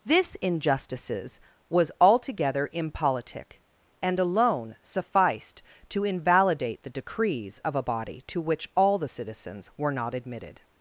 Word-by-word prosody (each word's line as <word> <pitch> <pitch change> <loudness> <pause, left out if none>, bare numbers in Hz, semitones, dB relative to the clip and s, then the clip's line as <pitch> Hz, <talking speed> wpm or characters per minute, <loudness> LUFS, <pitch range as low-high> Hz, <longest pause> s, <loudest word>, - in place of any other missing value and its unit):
This 345 +4 +6
injustices 145 -8 0 0.3
was 170 -2 +3
altogether 180 - +4
impolitic, 150 -6 -4 0.4
and 185 0 -1
alone 185 - +1
sufficed 190 0 +1 0.3
to 200 -1 -2
invalidate 180 - +2
the 135 - -12
decrees 130 - -3
of 155 -2 -4
a 135 - -1
body 115 0 -6
to 175 - -3
which 160 -1 -2
all 195 +2 +5
the 150 -7 -5
citizens 110 -5 -4
were 150 0 -2
not 120 -3 -4
admitted. 125 -2 -10
155 Hz, 130 wpm, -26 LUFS, 125-185 Hz, 0.4 s, This